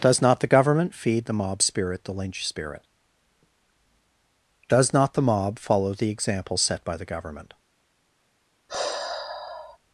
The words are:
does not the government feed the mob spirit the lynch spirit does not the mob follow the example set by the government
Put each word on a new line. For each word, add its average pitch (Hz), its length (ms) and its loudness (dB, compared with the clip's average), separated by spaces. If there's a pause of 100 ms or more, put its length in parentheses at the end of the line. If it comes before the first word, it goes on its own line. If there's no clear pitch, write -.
does 127 180 4
not 127 200 4
the 135 80 -2
government 147 480 4
feed 113 300 0
the 113 80 -6
mob 98 280 -2
spirit 92 440 -2
the 101 60 -8
lynch 95 360 -6
spirit 76 400 -10 (1800)
does 127 240 4
not 135 220 2
the - 80 2
mob 107 380 0
follow 98 340 0
the 107 160 -2
example 98 480 -4
set - 300 -2
by 85 100 -4
the 87 100 -10
government 80 480 -10 (2500)